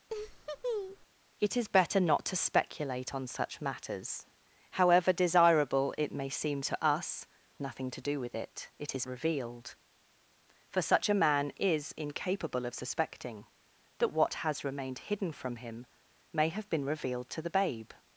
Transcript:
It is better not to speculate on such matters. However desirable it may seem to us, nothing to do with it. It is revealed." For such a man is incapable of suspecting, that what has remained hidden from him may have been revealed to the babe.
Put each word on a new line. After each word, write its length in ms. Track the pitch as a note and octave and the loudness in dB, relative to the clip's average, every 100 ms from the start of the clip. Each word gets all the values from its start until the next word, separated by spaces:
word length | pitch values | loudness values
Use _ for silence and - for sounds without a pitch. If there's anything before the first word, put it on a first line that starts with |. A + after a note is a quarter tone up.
| _ G#4+ G#4+ - - D5 B4 G#4+ F#4+ G4 - _ _ _ | _ -8 -8 -12 -12 -8 -4 -4 -6 -12 -20 _ _ _
It 160 | G#3 B3 | -2 0
is 140 | A3 | 2
better 320 | F#3+ E3+ G3 | 2 4 2
not 240 | F3 D3+ - | 4 2 0
to 100 | F#3+ | -4
speculate 800 | - E3+ - - C#3 B2+ B2+ C3+ | 2 0 0 -6 -4 -4 -4 -6
on 100 | C3 | -6
such 360 | - - - | -4 -4 -4
matters. 640 | D3 B2+ - G2 - - - _ _ _ _ | -6 -6 -6 -8 -6 -10 -12 _ _ _ _
However 420 | - F3+ F3 F3+ | 2 6 8 6
desirable 800 | F3+ F3+ F3 E3+ D#3+ C#3+ C3+ C3+ - | 4 6 8 8 6 4 2 2 0
it 140 | D3+ | -2
may 160 | C#3+ C3+ | -2 -4
seem 340 | - D3+ C#3+ | -2 -2 -2
to 220 | C3+ - D#3 | -2 0 2
us, 420 | D3+ - - - _ _ _ | 2 -2 -10 -14 _ _ _
nothing 320 | C#3 - C3 | -8 -4 -6
to 100 | C3 | -4
do 180 | C#3+ C#3+ | -4 -2
with 140 | A#2+ | -4
it. 380 | A2+ - - - _ | -4 -6 -10 -16 _
It 160 | D3 | -6
is 120 | C3 | -4
revealed." 720 | B2 B2+ E3 D3+ A#2+ A#2+ - - _ _ _ _ _ _ _ _ _ | -6 -2 -2 0 -4 -8 -14 -18 _ _ _ _ _ _ _ _ _
For 140 | F#3+ | -2
such 260 | - F#3+ - | 2 2 4
a 120 | G#3 | 4
man 320 | D#3 C#3+ C#3+ - | 4 4 0 0
is 360 | G3 D#3 C#3+ - | 0 2 -2 -6
incapable 720 | D3 C#3+ F#3+ G3 D3+ B2+ B2 | -6 -4 -4 -2 -2 -2 -4
of 80 | |
suspecting, 720 | - C3 - - - B2+ G#2+ - _ _ _ _ _ | -6 -6 -2 -4 -4 -10 -10 -14 _ _ _ _ _
that 80 | A3+ | 0
what 340 | D#3 D#3 - | 2 2 2
has 180 | D#3+ D3 | -2 -2
remained 340 | C#3+ C#3 C3 B2+ | -4 -4 -6 -8
hidden 340 | - G#3 F3 | -4 -2 -2
from 260 | - C3 A#2 | -4 -6 -6
him 280 | A#2+ A2+ B2+ _ _ _ _ | -8 -10 -14 _ _ _ _
may 160 | D#3 D#3+ | 0 0
have 180 | F#3 - | 0 -2
been 180 | D#3 | -2
revealed 440 | C#3 D3+ C3 B2 B2 | 0 -2 -2 -2 -4
to 140 | - | -6
the 80 | D#3+ | 0
babe. 420 | F#3+ F#3+ A2+ A2 - _ | 2 2 -2 -10 -18 _